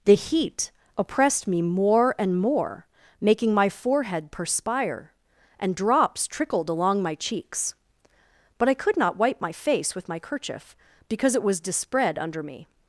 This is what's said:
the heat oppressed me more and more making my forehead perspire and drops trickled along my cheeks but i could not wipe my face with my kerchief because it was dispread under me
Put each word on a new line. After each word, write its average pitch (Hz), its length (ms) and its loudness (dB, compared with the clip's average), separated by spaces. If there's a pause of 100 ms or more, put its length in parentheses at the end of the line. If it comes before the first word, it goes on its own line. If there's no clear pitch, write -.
the 202 100 10
heat - 560 -2 (240)
oppressed 269 500 0
me 175 160 0
more 202 560 2
and 185 220 0
more 220 460 -2 (340)
making 214 340 2
my 202 140 4
forehead 196 640 -2
perspire 180 800 -4 (460)
and 185 180 -2
drops 233 500 2
trickled 175 440 -4
along 185 320 2
my 160 120 -2
cheeks - 600 -6 (840)
but 240 120 2
i 269 40 2
could 403 220 0
not 190 220 0
wipe 220 240 0
my 170 100 -4
face 202 420 -2
with 180 140 -10
my 165 100 -6
kerchief - 560 -10 (360)
because 247 260 2
it 247 60 0
was 196 180 0
dispread 185 580 -2
under 160 240 -6
me 143 280 -14 (180)